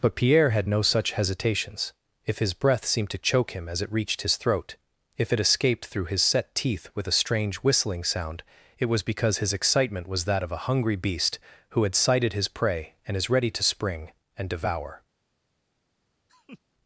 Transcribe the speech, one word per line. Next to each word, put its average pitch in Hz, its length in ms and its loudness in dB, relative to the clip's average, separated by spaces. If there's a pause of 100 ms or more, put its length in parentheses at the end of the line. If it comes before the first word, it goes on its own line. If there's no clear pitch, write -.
But 120 140 2
Pierre 143 340 6
had 107 180 2
no 104 160 2
such - 300 2
hesitations; - 800 -2 (340)
if - 140 -4
his 101 140 0
breath 135 320 0
seemed 107 240 -2
to - 80 -6
choke - 340 0
him 85 160 -8
as 87 140 -4
it 95 100 -4
reached 110 300 -2
his - 160 0
throat, - 400 -2 (400)
if 120 160 0
it 107 80 0
escaped - 460 2
through 95 180 -4
his 95 160 -2
set - 340 0
teeth - 400 -2
with 101 140 -6
a - 120 2
strange 107 380 0
whistling 104 460 2
sound, 82 400 -4 (340)
it 110 80 0
was 113 160 2
because 110 360 0
his 101 160 0
excitement 101 520 0
was 92 200 -4
that 98 180 0
of 85 80 -6
a - 160 -6
hungry 117 300 2
beast 90 420 -2 (300)
who 113 140 2
had 98 120 0
sighted 120 380 2
his 101 160 -2
prey 87 460 -2 (120)
and 101 80 -2
is 95 140 -2
ready 123 200 2
to - 140 -4
spring 82 480 -4 (240)
and 95 140 -6
devour. 85 520 -4 (1800)